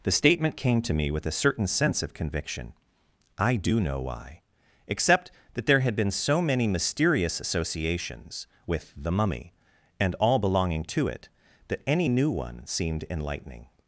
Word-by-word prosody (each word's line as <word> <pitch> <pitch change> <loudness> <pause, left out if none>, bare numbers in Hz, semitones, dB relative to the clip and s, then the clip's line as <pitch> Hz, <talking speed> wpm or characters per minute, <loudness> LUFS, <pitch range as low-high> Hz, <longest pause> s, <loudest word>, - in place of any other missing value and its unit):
The 95 - 0
statement 155 - +5
came 120 -3 +2
to 120 - -2
me 75 -2 0
with 75 +3 -4
a 80 - -2
certain 110 - +2
sense - - +2
of - - -7
conviction. 75 -6 -6 0.6
I 125 - +3
do 115 +2 +1
know 70 -10 -2
why, 65 -2 -9 0.5
except - - +4 0.2
that - - -6
there 135 -2 +6
had 125 -4 0
been 100 -2 +1
so 145 - +2
many 130 -8 +2
mysterious 100 - +2
associations 85 0 -4 0.2
with - - -5
the 80 +4 -6
mummy 95 -2 -1 0.5
and 95 -3 +1
all 120 +5 +4
belonging 95 -5 0
to - - -1
it - - -8 0.4
that - - -4
any 155 +2 +2
new 130 +4 +3
one - - -6
seemed 80 -1 -3
enlightening. 70 -7 -8
95 Hz, 165 wpm, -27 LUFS, 80-125 Hz, 0.6 s, there